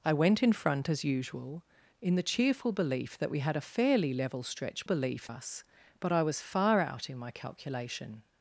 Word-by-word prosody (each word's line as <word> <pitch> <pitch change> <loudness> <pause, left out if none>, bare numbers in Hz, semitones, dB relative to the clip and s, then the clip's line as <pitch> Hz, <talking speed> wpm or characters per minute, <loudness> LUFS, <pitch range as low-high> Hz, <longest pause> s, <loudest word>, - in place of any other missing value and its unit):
I 155 - +3
went 175 +8 +5
in 245 -3 +7
front, 145 -8 0
as 150 -4 0
usual, 130 +3 -4 0.4
in 180 -4 +2
the 180 - +2
cheerful 250 +2 +2
belief 160 - -2
that - - -1
we 150 - -2
had 155 +2 -1
a 150 - -1
fairly 230 - +2
level 130 0 -3
stretch 125 - -6
belief 140 - -2
us, 120 +2 -9 0.4
but 180 - -1
I 165 -1 +5
was 155 -3 0
far 205 +2 +4
out 160 -2 -3
in 130 - -9
my 120 0 -9
calculation. 120 -5 -8
150 Hz, 195 wpm, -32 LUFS, 130-190 Hz, 0.4 s, in